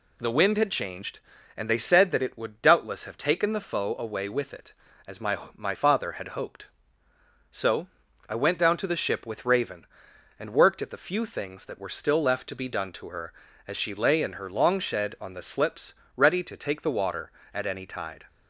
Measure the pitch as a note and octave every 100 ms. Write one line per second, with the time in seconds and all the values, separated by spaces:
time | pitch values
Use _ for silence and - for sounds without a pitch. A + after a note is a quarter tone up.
0 | _ _ A#2 B2 G3 G#3+ G#3+ - G2 F2+
1 | G2+ - _ - - - A2 A2+ - F3
2 | F#3+ C#3+ B2+ - A2 G#2+ D3 E3+ G#2+ G2
3 | - - C#3+ E3+ G#3 G#3+ - A2 G2+ A#2+
4 | A#2 G2+ G2+ A#2+ - - - _ _ -
5 | - G2 G#2+ G2+ - - G#2 F#2+ D3 C#3
6 | F2 - F#2 - A#2+ - - _ _ _
7 | _ _ _ _ _ - B2 A#2 F3+ _
8 | _ _ - A2+ D3 E3+ E3+ E3+ F3 E3+
9 | - A2+ A2+ G#2+ B2 B2 A2 F2 - -
10 | - - _ _ G#2+ A#2 F#3 - C3 G#2
11 | - G3 A3 - G2 F#2+ - G2 F#2+ -
12 | - D#3 C#3 B2+ - B2+ C3 A2 F#2+ -
13 | F#2 F2 E2 - - - - G2+ - G2
14 | A#2+ D#3+ A#2+ F#2 F#2+ G2+ D#3 F#3+ - G#2+
15 | G#2 G#2 G2 F#2 - - D#3 - - -
16 | _ - C#3+ F3+ - - - D3+ E3 A#2
17 | F#2+ E2+ D#2+ _ - G2+ G2+ F#2+ F#2 F#2+
18 | D#2+ D#2+ - _